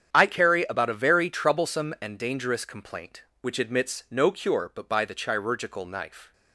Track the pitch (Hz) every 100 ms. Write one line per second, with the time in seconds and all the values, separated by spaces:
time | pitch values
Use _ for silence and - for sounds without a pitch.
0 | _ 156 190 - 175 170 170 120 117 107
1 | 131 175 170 - 151 151 165 165 151 -
2 | 107 101 117 135 123 117 - 104 - 92
3 | 82 - _ _ 127 123 110 123 127 -
4 | _ 120 160 - 202 135 87 - - 107
5 | 107 95 - 110 104 120 110 101 90 95
6 | 80 - - _ _